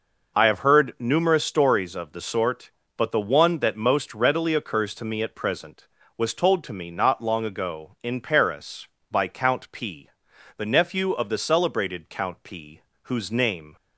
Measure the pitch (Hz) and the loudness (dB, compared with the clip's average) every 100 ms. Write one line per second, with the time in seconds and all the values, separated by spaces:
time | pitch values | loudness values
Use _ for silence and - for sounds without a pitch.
0 | _ _ _ 104 110 104 135 147 135 - | _ _ _ 2 4 4 4 4 4 -4
1 | 120 156 165 160 - 160 139 110 92 90 | 0 2 4 2 2 2 4 2 0 -8
2 | 80 87 - 117 113 123 - _ _ - | -8 -10 -4 0 0 -2 -14 _ _ -4
3 | 110 113 101 139 170 165 117 101 117 143 | 0 0 2 4 4 2 -2 0 0 0
4 | - 107 123 156 165 156 - 110 104 - | -2 0 0 2 0 -2 -2 -2 -2 -6
5 | 110 110 110 - 104 90 78 - _ _ | -6 -4 -6 -4 -4 -4 -10 -20 _ _
6 | _ - 113 - 180 190 - 101 85 85 | _ -4 -4 2 2 2 -2 -10 -8 0
7 | 120 - 113 113 110 98 92 80 78 _ | 0 2 -2 -2 -2 -4 -6 -6 -14 _
8 | 120 123 - 151 98 73 - - - _ | -8 -8 0 2 2 -2 -12 -18 -18 _
9 | _ 101 95 - 131 127 - - 110 76 | _ -2 -2 2 0 0 -6 -10 -10 -10
10 | 71 _ _ _ - - 107 135 175 190 | -20 _ _ _ -20 -8 0 2 2 -2
11 | 190 - 104 107 - 160 175 117 95 90 | -2 -2 -2 -4 0 0 0 -2 -4 -6
12 | 80 - 95 85 - 90 76 78 _ _ | -12 -6 -6 -8 -16 -16 -16 -20 _ _
13 | - 123 90 120 120 87 76 76 _ | -6 -6 -2 0 0 -2 -14 -20 _